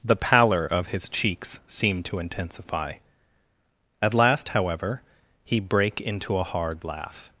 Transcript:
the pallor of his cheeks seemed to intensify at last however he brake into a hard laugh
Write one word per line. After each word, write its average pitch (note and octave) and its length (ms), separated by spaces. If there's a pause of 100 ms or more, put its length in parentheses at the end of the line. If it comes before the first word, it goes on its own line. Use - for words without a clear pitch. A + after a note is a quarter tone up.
the A#2 120
pallor G#2+ 500
of F2 220
his - 200
cheeks - 600
seemed F#2 380
to - 120
intensify E2+ 760 (1080)
at G#2+ 140
last A#2+ 340
however F#2 540 (400)
he A#2 160
brake G2+ 420
into G#2 360
a F#2 60
hard E2 400
laugh D#2 460 (120)